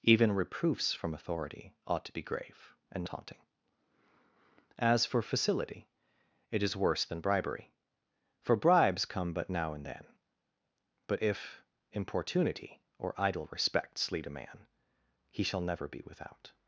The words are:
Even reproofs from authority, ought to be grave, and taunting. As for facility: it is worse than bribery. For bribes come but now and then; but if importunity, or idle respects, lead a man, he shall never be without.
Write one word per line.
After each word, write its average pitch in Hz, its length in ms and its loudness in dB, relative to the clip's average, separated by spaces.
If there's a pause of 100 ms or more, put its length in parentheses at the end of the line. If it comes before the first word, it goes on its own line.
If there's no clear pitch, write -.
Even 113 280 8
reproofs 101 640 0
from 82 200 -4
authority, 82 600 -6 (120)
ought 82 200 0
to - 80 -14
be 78 100 -6
grave, - 500 -8 (180)
and 90 140 -4
taunting. - 340 -10 (1400)
As 117 260 4
for 120 160 0
facility: - 680 -2 (640)
it 104 120 0
is 95 120 0
worse 92 300 2
than 85 160 -6
bribery. 87 500 0 (680)
For 117 160 4
bribes 135 480 4
come 87 280 -2
but 85 180 -2
now 82 220 -2
and 73 140 -8
then; - 200 -10 (1000)
but 104 160 0
if - 400 -2 (300)
importunity, - 880 -2 (180)
or - 200 -4
idle 92 340 0
respects, - 580 -2
lead 80 160 -4
a 71 40 -8
man, 71 360 -12 (640)
he - 140 -4
shall 92 160 -2
never 87 280 -4
be - 180 -12
without. - 480 -16 (140)